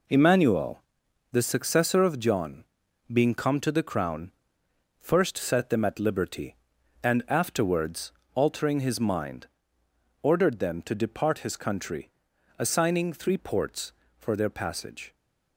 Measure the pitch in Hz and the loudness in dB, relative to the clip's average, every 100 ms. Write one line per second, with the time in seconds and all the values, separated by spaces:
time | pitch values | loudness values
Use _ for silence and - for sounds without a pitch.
0 | _ 139 156 190 147 87 64 - _ _ | _ 6 6 6 6 4 -2 -8 _ _
1 | _ _ _ 120 120 127 - 165 170 185 | _ _ _ -2 0 -4 2 2 4 2
2 | 185 139 113 98 78 69 - _ _ _ | 2 2 0 0 -2 -10 -20 _ _ _
3 | _ 120 120 113 131 139 151 151 156 110 | _ 2 2 2 0 0 0 -2 -2 -4
4 | 87 80 87 _ _ _ _ _ _ _ | -2 -6 -10 _ _ _ _ _ _ _
5 | - 165 185 - - 127 120 113 104 - | 0 2 2 -4 -2 -2 0 0 0 0
6 | 107 95 87 - 67 _ _ _ _ _ | -2 0 -4 -6 -12 _ _ _ _ _
7 | 123 120 - 151 175 - 95 87 80 85 | 0 0 0 -2 0 0 0 0 -2 -6
8 | - _ _ - 151 - 151 147 131 117 | -14 _ _ 0 0 0 -2 0 -2 -2
9 | 110 87 71 64 - _ _ _ _ _ | -2 -2 -6 -12 -20 _ _ _ _ _
10 | _ _ 139 170 185 110 92 85 - 104 | _ _ 0 4 2 0 -4 -4 -6 -4
11 | 110 - 151 156 110 - - 98 - 78 | -4 -2 -2 -2 -6 -6 -4 -4 -6 -10
12 | - _ _ _ _ _ 120 - 165 175 | -10 _ _ _ _ _ -2 2 2 0
13 | 175 151 - 185 - 104 76 - - _ | -2 -4 -2 -2 -2 -2 -2 -8 -14 _
14 | _ _ - 104 107 - 90 - - 57 | _ _ -4 -2 -2 -2 -8 -8 -12 -16
15 | - _ _ _ _ | -18 _ _ _ _